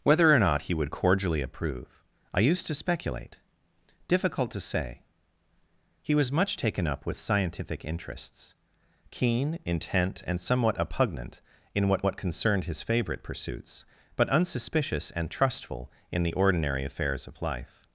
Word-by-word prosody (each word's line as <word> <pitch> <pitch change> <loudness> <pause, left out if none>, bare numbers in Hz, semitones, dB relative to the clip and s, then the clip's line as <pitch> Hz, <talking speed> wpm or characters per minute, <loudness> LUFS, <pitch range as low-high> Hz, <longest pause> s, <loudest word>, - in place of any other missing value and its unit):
Whether 155 +2 +7
or 140 - +7
not 85 -9 +3
he - - -2
would 75 -4 -1
cordially 90 -4 +2
approve, 65 -2 -7 0.3
I - - +2
used 160 - +4
to 155 - 0
speculate. 140 - -3 0.7
Difficult - - +1
to - - -4
say. - - 0 1.0
He 150 - +1
was 145 -4 +3
much 190 +6 +2
taken 105 - -1
up 75 - -3
with - - -4
scientific 95 -5 -1
interests; 80 +2 -6 0.6
keen, 130 +7 0
intent, 90 +2 0
and 90 0 -2
somewhat 115 0 +2
oppugnant 80 - -2 0.3
in 100 -1 +2
what 95 0 +1
what 100 - 0
concerned 95 +1 +1
his 85 - -1
favourite 115 +1 -1
pursuits, - - -6 0.3
but - - +4
unsuspicious 135 - +2
and 85 -1 -4
trustful 125 - -1 0.2
in 85 - 0
the 85 -1 -1
ordinary 80 -8 +2
affairs 70 0 -3
of - - -17
life. - - -6
95 Hz, 145 wpm, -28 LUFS, 80-125 Hz, 1.0 s, Whether